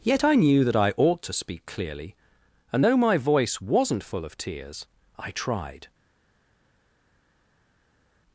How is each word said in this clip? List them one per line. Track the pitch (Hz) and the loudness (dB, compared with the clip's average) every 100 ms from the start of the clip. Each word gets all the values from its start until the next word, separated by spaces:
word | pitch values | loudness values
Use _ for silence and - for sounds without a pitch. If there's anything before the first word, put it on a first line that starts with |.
Yet | 226 262 | 0 2
I | 294 | 4
knew | 294 151 139 | 4 6 6
that | 123 | 4
I | 113 101 - | 4 2 4
ought | 151 175 | 2 2
to | - | -6
speak | - - 85 - | -10 -8 -12 -12
clearly, | - 85 71 82 _ _ _ _ _ _ | -8 -8 -8 -14 _ _ _ _ _ _
and | 123 | 2
though | 208 262 | 4 4
my | 233 175 | 2 2
voice | 127 147 120 - | 2 2 2 -6
wasn't | 98 190 269 107 | 0 0 0 -4
full | - 95 | -4 -8
of | 80 - | -8 -10
tears, | - 73 69 76 - _ _ - | -10 -10 -12 -16 -20 _ _ -14
I | - | -12
tried. | - - 110 71 69 - _ _ _ _ _ _ _ _ _ _ _ _ _ _ _ _ _ _ _ _ _ _ _ _ | -8 -4 -4 -6 -14 -20 _ _ _ _ _ _ _ _ _ _ _ _ _ _ _ _ _ _ _ _ _ _ _ _